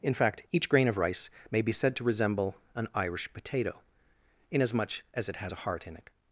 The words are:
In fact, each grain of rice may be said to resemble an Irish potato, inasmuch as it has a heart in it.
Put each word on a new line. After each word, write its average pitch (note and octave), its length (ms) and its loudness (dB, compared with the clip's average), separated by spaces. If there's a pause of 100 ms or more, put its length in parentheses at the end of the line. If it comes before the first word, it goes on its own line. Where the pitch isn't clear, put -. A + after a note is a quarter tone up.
In C3 120 0
fact, A2+ 260 2 (100)
each E3+ 160 2
grain C3+ 200 6
of G#2+ 100 0
rice F2+ 320 -2 (220)
may A2 80 4
be A2 140 0
said C3 240 2
to A#2+ 60 -6
resemble G#2 520 0 (180)
an A2+ 200 -4
Irish F#2 400 -4
potato, A2+ 480 -4 (680)
inasmuch A#2+ 520 0 (120)
as A2 140 -4
it F#2+ 100 -8
has F#2+ 140 -8
a F2+ 120 -10
heart F2 260 -6
in D#2+ 80 -14
it. - 140 -20 (220)